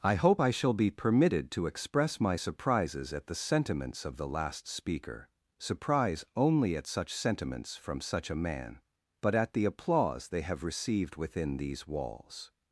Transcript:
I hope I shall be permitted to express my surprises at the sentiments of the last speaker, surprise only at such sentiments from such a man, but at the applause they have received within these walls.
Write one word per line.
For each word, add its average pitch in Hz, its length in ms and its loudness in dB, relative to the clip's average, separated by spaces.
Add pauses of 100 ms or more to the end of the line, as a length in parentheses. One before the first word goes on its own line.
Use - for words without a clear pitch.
I 101 120 4
hope 180 260 6
I 127 120 4
shall 123 220 2
be 104 180 4
permitted 113 600 4
to 87 160 0
express - 540 -2
my 95 160 4
surprises 80 760 -2
at 73 120 -6
the 85 80 -8
sentiments 82 720 -2
of 69 120 -6
the 73 100 -4
last 76 400 -4
speaker, - 600 -6 (300)
surprise 117 680 0 (120)
only 131 400 4
at 73 100 -6
such - 260 -4
sentiments 67 640 -4
from 69 240 -6
such - 300 -4
a 80 60 -2
man, 71 440 -4 (420)
but 104 120 2
at 113 200 2
the 104 120 2
applause 98 640 0
they 87 140 -2
have 80 220 -4
received 92 520 -2
within 76 420 -2
these 69 300 -6
walls. 64 640 -8 (200)